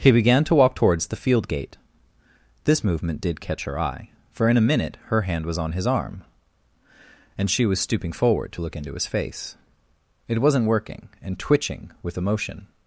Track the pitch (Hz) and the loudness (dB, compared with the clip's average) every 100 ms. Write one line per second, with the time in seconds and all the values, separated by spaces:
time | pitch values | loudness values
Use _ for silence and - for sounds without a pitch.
0 | 139 117 110 127 156 156 127 - 107 85 | 8 6 4 4 4 4 4 4 2 2
1 | - - - 123 - 73 65 - _ _ | -2 -4 0 0 0 -6 -6 -14 _ _
2 | _ _ _ _ _ _ - 156 98 85 | _ _ _ _ _ _ 0 2 2 0
3 | 82 76 90 80 - 80 - 71 78 64 | -2 -2 -4 -4 -6 -6 -6 -4 -4 -6
4 | - _ _ - 113 120 113 143 80 - | -16 _ _ 0 2 4 2 2 -2 -8
5 | - 110 92 82 80 82 80 87 104 127 | -4 -2 0 -2 -2 -4 -2 -2 -2 -2
6 | 57 90 - _ _ _ _ _ _ _ | -4 -12 -18 _ _ _ _ _ _ _
7 | - - _ - 98 - 113 95 - 110 | -20 -20 _ -4 -2 0 0 0 0 -2
8 | 85 - 120 87 50 - 82 78 73 69 | -4 0 2 2 -2 -6 -8 -6 -10 -8
9 | - 107 80 - - - _ _ _ _ | -4 -4 -4 -10 -16 -18 _ _ _ _
10 | _ _ - 113 139 139 110 110 - - | _ _ -4 2 2 2 2 0 -2 -16
11 | - _ - 90 - 147 - - - - | -18 _ -8 -8 0 0 0 -10 -14 -10
12 | 87 90 92 107 - - 98 _ | -8 -4 -2 -2 -4 -12 -18 _